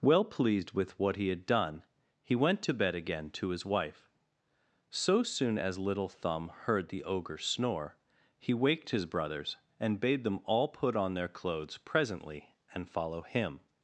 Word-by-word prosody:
Well 165 +10 +8
pleased 110 - +1
with 95 -1 -2
what 100 0 +2
he 100 -1 -1
had 90 -1 -2
done, 90 -9 +2 0.4
he - - +2
went 170 - +4
to - - +2
bed 90 -2 +2
again 80 -2 -4
to 95 - -3
his 90 -1 -3
wife. 100 -6 -2 0.8
So 195 +5 +4
soon 135 - +1
as 95 -1 -1
Little 100 0 -1
Thumb 85 -1 -3
heard - - +1
the - - -6
Ogre 90 -5 -3
snore, 115 -7 -1 0.4
he 125 - +1
waked 150 +6 +3
his 110 -8 +1
brothers, 75 -2 -3 0.2
and 105 -3 0
bade 130 +3 +3
them 100 -4 -1
all 110 +6 +4
put 150 -5 0
on 95 -3 +1
their 90 -1 -1
clothes 80 -4 -5
presently 75 -1 -2 0.2
and 90 -1 -7
follow 85 -1 -3
him. - - -2
95 Hz, 175 wpm, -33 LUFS, 85-120 Hz, 0.8 s, Well